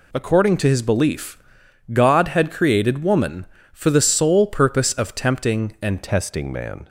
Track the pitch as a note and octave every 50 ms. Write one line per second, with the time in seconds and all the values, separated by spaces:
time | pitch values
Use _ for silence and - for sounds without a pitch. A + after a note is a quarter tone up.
0 | _ _ - C3+ - - E3 F3+ G3 G#3 F#3 D3 - C#3 C3+ B2 A#2 A2+ A2 A2+
1 | D3+ D3 E2 - - - - - _ _ _ _ _ _ _ _ _ - A#2 A#2+
2 | A#2+ C3 C#3+ E3 F3 F3 - F3 D#3+ D#3+ - - F3 D3+ A2 G2+ G#2 A#2+ B2+ C#3
3 | D#3 F#3 G#3 D#3+ G2+ D2 D#2 F#2 F#2+ - - - - _ _ - - D#3 C#3+ D3
4 | - - - - D#3 D#3 F3 G3+ G#3 G#3 - - C#3 C3+ - C3+ C3 - - -
5 | A2+ - - - - B2+ C3 C3 - A#2+ A2 A2 A2 G#2 - _ - G#2 G2 F2+
6 | - - - F2+ - - - D#2+ C#2 C2+ B1+ B1 A#1+ A1 G1+ G1+ - _